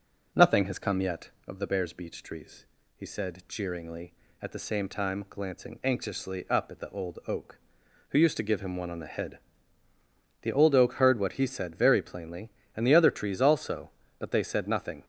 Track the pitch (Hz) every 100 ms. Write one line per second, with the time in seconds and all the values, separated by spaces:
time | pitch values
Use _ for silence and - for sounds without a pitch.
0 | _ _ _ - - 104 92 92 - 95
1 | 95 85 - _ - 95 98 98 87 -
2 | 82 - - 82 - - _ _ _ _
3 | 98 - 95 87 - - 95 87 82 85
4 | 87 _ _ _ 104 98 - 104 98 -
5 | 98 98 98 - 95 90 92 92 131 123
6 | - 92 - 95 - 120 - 85 - 101
7 | 90 - - 95 - - _ _ _ _
8 | _ 143 165 - 104 98 95 92 87 85
9 | 78 - 85 - _ _ _ _ _ _
10 | _ _ _ _ - 135 156 135 123 -
11 | 131 120 95 - 135 - 90 - 123 117
12 | - 92 82 87 113 _ _ - 120 160
13 | 160 - 104 95 135 151 - 78 73 _
14 | _ _ 104 113 98 107 95 107 - 76